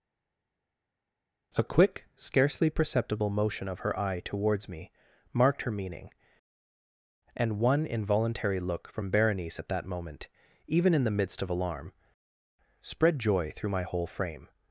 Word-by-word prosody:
A - - +3
quick, - - +4
scarcely 145 +4 +3
perceptible 125 -9 0
motion 105 -1 -1
of 95 - -7
her - - -2
eye 95 -3 -1
towards 105 +1 -1
me 90 -4 -12 0.4
marked 130 +3 +4
her 120 - -2
meaning; 95 -4 -7 1.3
and 110 -3 -1
one 135 +7 +4
involuntary 110 -4 0
look 90 -1 -5
from 100 -4 -6
Berenice 100 -5 +2
at - - -9
that - - -3
moment, 85 -5 -8 0.4
even 175 +3 +4
in 145 -5 +4
the 105 -2 0
midst 100 -1 -1
of 95 - -4
alarm, 90 -1 -3 0.9
spread 160 -4 +2
joy 95 -8 +1
through 105 - -5
my 95 -2 -1
whole 85 -2 -3
frame. - - -6
105 Hz, 140 wpm, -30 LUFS, 95-120 Hz, 1.3 s, quick